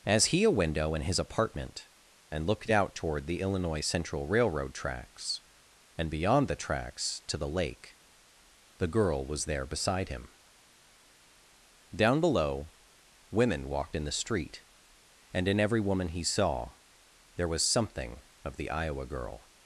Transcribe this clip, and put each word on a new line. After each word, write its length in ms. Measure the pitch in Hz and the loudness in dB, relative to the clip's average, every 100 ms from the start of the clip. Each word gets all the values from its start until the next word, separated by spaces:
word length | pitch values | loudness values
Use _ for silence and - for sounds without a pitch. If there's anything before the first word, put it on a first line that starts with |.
As 220 | - 107 - | 4 4 4
he 160 | 170 | 4
a 80 | 220 | 4
window 440 | 131 82 76 78 | 4 2 2 0
in 80 | 78 | 0
his 160 | 73 92 | 0 -2
apartment 680 | 76 - 113 73 65 - - - - - - | 0 0 0 -2 -8 -12 -18 -20 -20 -20 -8
and 160 | 78 80 | -4 0
looked 240 | 107 - | 0 4
out 240 | 107 95 | 4 4
toward 320 | - 85 73 71 | -2 -2 -2 -2
the 120 | 85 | -2
Illinois 420 | 95 95 87 76 | 0 0 0 -2
Central 440 | - 90 82 76 | 0 -2 -2 -4
railroad 480 | 71 107 117 76 67 | 2 4 4 2 -4
tracks 680 | - 69 62 - - - - - - - - _ | -4 -6 -6 -12 -12 -8 -8 -10 -20 -20 -20 _
and 140 | - 80 | -4 -2
beyond 380 | 78 90 139 135 | 0 2 4 2
the 80 | |
tracks 680 | 76 - 71 62 - - - - | -2 -2 -4 -4 -6 -6 -6 -8
to 100 | 76 | -4
the 120 | 73 | -2
lake, 480 | 87 73 - - - - - - - - - - - | -2 -2 -6 -20 -20 -20 -20 -20 -20 -20 -20 -20 -4
the 80 | 90 | 0
girl 360 | 113 98 69 | 2 2 2
was 220 | 67 73 | -2 -4
there 200 | - 71 | -2 -2
beside 440 | 67 78 - 92 95 | -4 -2 -2 -2 -2
him. 220 | 64 - - - - - - - - - - - - - - - - - | -8 -12 -20 -20 -20 -20 -20 -20 -20 -20 -20 -20 -20 -20 -20 -20 -20 -16
Down 280 | 87 107 143 | 2 4 6
below 480 | 170 104 76 69 73 - - - - - - | 4 4 2 -2 -6 -16 -20 -20 -20 -20 -4
women 380 | 98 120 73 67 | 2 2 2 -2
walked 280 | 69 71 | -4 -2
in 100 | 85 | -4
the 60 | 73 | -4
street 540 | - - 110 71 - - - - - - - - | -4 -2 -4 -4 -12 -20 -20 -20 -20 -20 -20 -6
and 140 | 90 92 | -2 2
in 120 | 104 | 4
every 220 | 104 113 | 4 2
woman 280 | 98 95 87 | 2 0 0
he 140 | 85 | -2
saw 500 | 82 - 92 64 60 - - - - - - | -2 2 2 0 -6 -14 -20 -20 -20 -20 -16
there 120 | - 85 | -4 -2
was 180 | 82 | 0
something 560 | - - 107 - 62 62 - - | 2 0 0 -6 -10 -12 -18 -12
of 120 | 73 69 | -12 -8
the 120 | 76 | -4
Iowa 380 | 78 80 69 65 | -2 -2 -4 -6
girl. 400 | 67 57 52 - - | -8 -8 -12 -20 -20